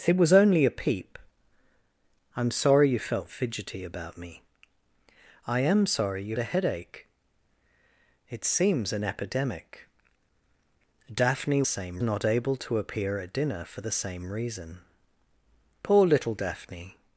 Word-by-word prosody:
It 175 Hz, +1 st, +5 dB
was 175 Hz, -1 st, +5 dB
only 190 Hz, -6 st, +8 dB
a 125 Hz, -, +3 dB
peep. -, -, -4 dB, 1.2 s
I'm 120 Hz, 0 st, 0 dB
sorry 140 Hz, +3 st, +5 dB
you 125 Hz, -, +1 dB
felt -, -, -5 dB
fidgety 105 Hz, -7 st, -6 dB
about 85 Hz, -1 st, -10 dB
me.'' 85 Hz, -2 st, -15 dB, 1.0 s
I 120 Hz, +1 st, -1 dB
am 195 Hz, +10 st, +3 dB
sorry 100 Hz, -, -1 dB
you 110 Hz, +3 st, -6 dB
a -, -, 0 dB
headache. 175 Hz, -, -4 dB, 1.2 s
It -, -, -11 dB
seems 170 Hz, -, +2 dB
an 105 Hz, 0 st, -3 dB
epidemic. 100 Hz, +1 st, -5 dB, 1.3 s
Daphne 135 Hz, +4 st, +1 dB
same 90 Hz, -3 st, -3 dB
not 110 Hz, -3 st, -2 dB
able 120 Hz, +5 st, +1 dB
to 115 Hz, -2 st, -3 dB
appear 100 Hz, -1 st, -4 dB
at 90 Hz, -1 st, -10 dB
dinner 135 Hz, -, -3 dB
for -, -, -13 dB
the 110 Hz, +1 st, -7 dB
same 90 Hz, -3 st, -4 dB
reason.'' 100 Hz, -6 st, -7 dB, 1.0 s
Poor 205 Hz, -1 st, +6 dB
little 140 Hz, -8 st, +2 dB
Daphne 90 Hz, -2 st, -9 dB
115 Hz, 130 wpm, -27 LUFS, 95-140 Hz, 1.3 s, only